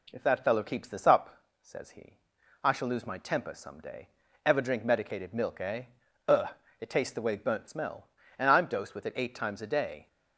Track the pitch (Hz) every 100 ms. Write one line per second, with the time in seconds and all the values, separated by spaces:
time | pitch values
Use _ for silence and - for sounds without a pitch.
0 | - - 139 127 - 110 101 123 - 98
1 | 170 123 - - _ _ _ - - -
2 | - _ _ _ _ _ 139 - 123 120
3 | 107 92 - 151 76 73 - 71 69 -
4 | - _ _ _ 151 139 123 120 113 113
5 | 104 104 90 113 101 - 92 113 127 _
6 | _ _ - 135 95 - _ _ 113 151
7 | 127 - 113 101 127 110 - 156 127 -
8 | _ _ - - 135 147 170 107 101 104
9 | 107 - 123 - 110 98 107 147 104 76
10 | - _ _